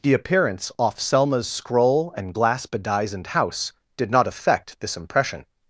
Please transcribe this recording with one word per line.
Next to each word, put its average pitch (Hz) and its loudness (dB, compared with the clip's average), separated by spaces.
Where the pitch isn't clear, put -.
The 143 4
appearance 131 0
off 113 0
Selma's 135 2
scroll 131 2
and 92 -8
glass 117 0
bedizened 101 -4
house - -4
did 110 -2
not 123 6
affect - -2
this - -8
impression. - -2